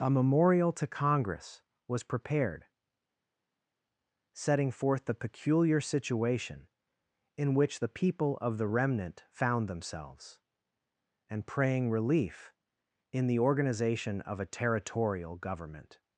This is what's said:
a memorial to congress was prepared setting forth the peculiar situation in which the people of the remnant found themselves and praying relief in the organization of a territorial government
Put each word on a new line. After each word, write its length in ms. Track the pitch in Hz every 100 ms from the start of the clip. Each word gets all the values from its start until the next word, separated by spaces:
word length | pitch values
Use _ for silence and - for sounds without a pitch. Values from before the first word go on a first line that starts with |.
a 60 | 131
memorial 600 | 135 131 143 180 180 170
to 160 | - 143
congress 720 | - 143 147 104 80 - - _ _ -
was 140 | 123
prepared 640 | - 123 - 147 113 76 - _ _ _ _ _ _ _ _ _ _ _ _ _ _ _ _
setting 400 | - - 143 135
forth 320 | - 135 135
the 220 | - 117 117
peculiar 560 | - 151 160 165 156
situation 840 | - 143 - 117 117 123 - 71 67 _ _ _ _ _ _ -
in 180 | 143
which 280 | 135 143 -
the 80 | 117
people 500 | - 185 180 147 139
of 180 | 120 110
the 80 | 107
remnant 580 | 113 135 120 87 - _
found 380 | - 127 120 101
themselves 680 | 87 - 82 71 69 - - _ _ _ _ _ _ _ _ _
and 160 | 107 -
praying 420 | - 135 131 123
relief 640 | 110 113 160 90 - - _ _ _ _ _ _
in 160 | 131 127
the 100 | 120
organization 840 | 123 143 139 110 117 113 117 101
of 180 | - 98
a 100 | 95
territorial 880 | - 120 110 - 117 110 95 85 87
government 640 | 95 90 80 76 - - _